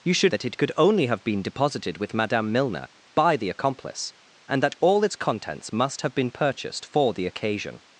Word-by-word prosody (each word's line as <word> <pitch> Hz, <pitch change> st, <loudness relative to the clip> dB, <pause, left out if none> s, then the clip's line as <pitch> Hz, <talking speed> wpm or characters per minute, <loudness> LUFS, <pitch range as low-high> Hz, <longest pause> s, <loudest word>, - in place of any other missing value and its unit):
You 180 Hz, -, +2 dB
should 190 Hz, +1 st, +5 dB
that -, -, -2 dB
it 125 Hz, -, -5 dB
could 145 Hz, -, +1 dB
only 180 Hz, 0 st, +6 dB
have 115 Hz, -4 st, -2 dB
been 105 Hz, -4 st, -1 dB
deposited 140 Hz, +7 st, -2 dB
with 105 Hz, +1 st, -6 dB
Madame 110 Hz, 0 st, +1 dB
Milner 120 Hz, -, 0 dB, 0.3 s
by -, -, +5 dB
the -, -, -3 dB
accomplice, 135 Hz, -1 st, -4 dB, 0.4 s
and 140 Hz, 0 st, 0 dB
that 145 Hz, -, +2 dB
all 195 Hz, +5 st, +5 dB
its 210 Hz, -, +1 dB
contents 110 Hz, -, -4 dB
must 125 Hz, +5 st, -1 dB
have -, -, -2 dB
been 130 Hz, -3 st, 0 dB
purchased 140 Hz, +1 st, -3 dB
for 150 Hz, -2 st, +2 dB
the 90 Hz, -, -4 dB
occasion." 100 Hz, -, -4 dB
130 Hz, 205 wpm, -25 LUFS, 110-145 Hz, 0.4 s, only